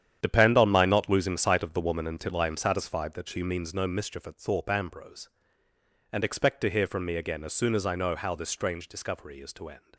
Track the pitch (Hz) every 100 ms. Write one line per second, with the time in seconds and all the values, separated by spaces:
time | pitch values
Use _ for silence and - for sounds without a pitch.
0 | _ _ - 117 110 123 107 98 92 101
1 | - 98 90 87 - 92 82 90 85 82
2 | 80 82 104 87 82 78 104 95 - 85
3 | 76 90 - 90 90 90 85 95 95 92
4 | - - - - - 95 - 101 90 -
5 | - - - _ _ _ _ _ _ _
6 | _ 107 101 - 139 - 107 104 98 98
7 | 90 85 82 78 78 - 120 110 95 87
8 | 90 82 98 82 82 - 98 85 - -
9 | - 92 78 69 69 - 80 69 _